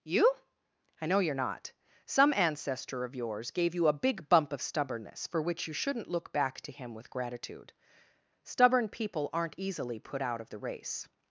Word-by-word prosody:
"You? - - +5 0.7
I 160 - -4
know 185 +5 +4
you're 160 -7 +1
not. 135 - -4 0.3
Some 280 +2 +6
ancestor 140 - 0
of 125 +2 -11
yours 115 -2 -4
gave 170 0 +1
you 170 -2 +4
a 150 - +6
big 180 - -1
bump 160 -5 +7
of 140 - -4
stubbornness 125 -8 -3
for 165 - -1
which 170 +1 -2
you 155 - -7
shouldn't 240 - -2
look 170 -1 -4
back 135 -2 0
to 145 - -9
him 125 -3 -10
with 110 +3 -14
gratitude. 125 -1 -7 0.7
Stubborn 250 -2 +5
people 200 -10 -3
aren't 165 -1 -1
easily 175 - -4
put 135 +5 -7
out 120 -3 -2
of 115 - -14
the - - -9
race. - - -6
150 Hz, 185 wpm, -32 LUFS, 125-180 Hz, 0.7 s, bump